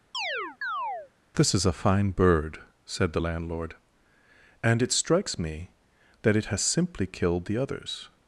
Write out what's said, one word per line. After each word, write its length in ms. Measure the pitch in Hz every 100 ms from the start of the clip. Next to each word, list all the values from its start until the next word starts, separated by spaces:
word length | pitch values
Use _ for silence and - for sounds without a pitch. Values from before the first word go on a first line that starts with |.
| _ 960 762 508 359 - 831 807 906 640 587 _ _ -
"This 180 | 151
is 120 | 98 92
a 80 |
fine 380 | - 104 95 101
bird," 480 | 90 92 82 78 - - _ -
said 260 | - 95
the 80 | 80
landlord, 580 | 82 82 85 82 82 - _ _ _ _ _ _ _ _
"and 220 | 113 117
it 80 | 123
strikes 440 | - - 170 202 -
me 360 | 80 78 87 _ _ _ _ _
that 140 | 113 107
it 100 | -
has 160 | 101
simply 460 | - - 180 - 92
killed 380 | - 90 87 87
the 120 | 107
others. 520 | 135 - - - - _